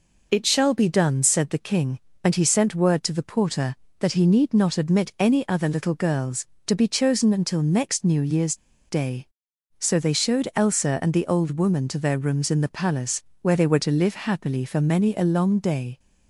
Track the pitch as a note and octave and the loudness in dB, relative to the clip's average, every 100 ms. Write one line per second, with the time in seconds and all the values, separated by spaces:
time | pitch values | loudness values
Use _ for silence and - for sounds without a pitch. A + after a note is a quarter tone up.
0 | _ _ _ G#3+ - - C#4 A#3+ G3+ F#3+ | _ _ _ -2 0 2 2 2 2 2
1 | E3 C3+ C3+ - D3 D#3+ - G3 C3+ C3 | 2 2 0 0 -2 -4 -2 -2 -2 -6
2 | - - F3+ F3 D#3+ - G#3+ E3+ F3+ E3+ | -12 -2 0 2 0 2 0 2 2 2
3 | - D#3+ - - F#3 - C3 C3 - _ | -2 -8 -4 -2 -2 -2 -4 -6 -18 _
4 | F#3 F3+ F3 G#3+ C#4+ G#3+ F#3 F3 D#3 F#3 | -2 2 4 4 4 2 2 0 0 0
5 | G3 - G#3 C#4 - F3+ D#3 D#3 F3 D#3 | 0 0 2 2 0 -2 0 -2 -4 -2
6 | F3 C#3+ C3 B2+ - - - G#3 A3+ - | -2 -2 -4 -8 -12 -16 -4 0 0 2
7 | C4 A#3+ A3 G3 F3+ F3 D3+ F#3+ C#4 - | 0 2 2 2 0 0 0 0 -2 -2
8 | F3+ D3+ C#3+ D#3 D#3+ - _ _ _ D#3+ | 0 0 0 0 -2 -6 _ _ _ -4
9 | C3 B2+ - _ _ _ _ _ - F3 | -4 -8 -12 _ _ _ _ _ -2 0
10 | D#3 D3+ - B3 C4 - G#3+ - D3+ C3+ | 2 0 0 -2 -2 0 0 0 -2 0
11 | E3+ E3 - F3 E3 D3 G3 E3 C3 D#3 | 0 0 0 0 0 0 0 0 -2 -2
12 | D3 C#3 C#3+ C#3+ C#3+ D3+ D3 - F#3 C#3+ | -2 -2 -2 -2 0 0 -2 -2 -4 -2
13 | B2+ - - - F#3 F3 D#3+ D3+ D3+ D3 | -4 -8 -10 -4 0 2 4 2 2 0
14 | F#3 - - F#3+ C#3+ C3 B2+ D#3 D3+ E3+ | 0 -2 -4 -4 -2 -4 -2 0 2 2
15 | G#3+ - F3 E3+ F#3 G3+ F#3 C#3 B2 B2+ | 0 0 0 2 2 0 0 -2 -6 -12
16 | _ _ | _ _